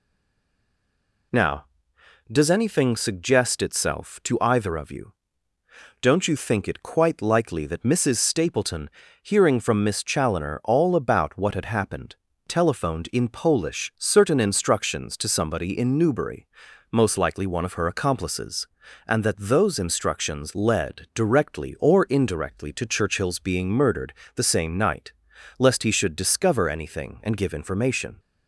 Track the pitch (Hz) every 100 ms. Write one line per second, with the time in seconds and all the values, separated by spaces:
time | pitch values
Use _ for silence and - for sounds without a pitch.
0 | _ _ _ _ _ _ _ _ _ _
1 | _ _ _ 127 85 73 _ _ _ _
2 | - _ _ 113 151 190 226 - 131 113
3 | - 92 85 127 120 - 90 - 85 73
4 | 80 - - 120 117 123 101 80 73 65
5 | - _ _ _ _ _ _ - - _
6 | 123 165 180 147 - 110 90 - - -
7 | 165 - 107 110 113 82 73 85 117 160
8 | 151 117 - - 165 120 - 80 73 -
9 | - _ - 208 175 123 - 107 104 98
10 | - 151 131 90 73 76 - 127 180 180
11 | 123 107 78 - 101 98 90 107 92 69
12 | 60 - _ _ - 170 175 127 87 80
13 | 85 123 120 - 165 135 73 - - _
14 | - 208 202 143 101 98 - 110 - 73
15 | 60 - 113 - 80 80 87 - 123 139
16 | 170 101 64 - _ - - - _ 113
17 | 110 - 85 - 98 87 87 - 85 -
18 | 143 131 78 - 53 - - _ - -
19 | - 113 107 104 101 143 208 147 85 -
20 | 92 73 - 73 73 - 107 107 69 -
21 | - - 110 131 147 - 67 65 139 190
22 | - 139 120 82 69 - 76 - 113 -
23 | 101 - 92 87 95 90 92 113 139 82
24 | 65 - - - - 101 80 87 104 67
25 | - _ _ - - - 127 - 113 -
26 | 98 76 92 - 185 131 82 78 76 -
27 | 65 - - 107 95 76 73 95 127 117
28 | 117 101 _ _